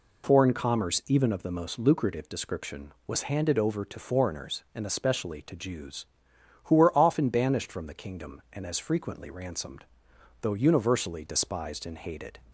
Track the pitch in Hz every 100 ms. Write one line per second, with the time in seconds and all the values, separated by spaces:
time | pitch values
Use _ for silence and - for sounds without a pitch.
0 | _ _ - 139 131 120 120 117 92 -
1 | - 139 127 98 90 87 85 - 117 156
2 | 101 82 - - - 87 - 71 71 _
3 | - 113 - 147 156 120 107 104 101 -
4 | - 127 120 76 67 - _ - 104 -
5 | 131 123 87 76 - 85 98 85 69 -
6 | - _ _ _ _ _ - 156 165 143
7 | 160 - 135 120 131 131 - 92 78 -
8 | - 90 78 69 _ 101 92 - - 165
9 | 131 95 78 85 92 85 71 67 - _
10 | _ _ - _ 110 101 143 156 107 123
11 | - 82 76 78 - 90 76 76 82 80
12 | 90 76 - - -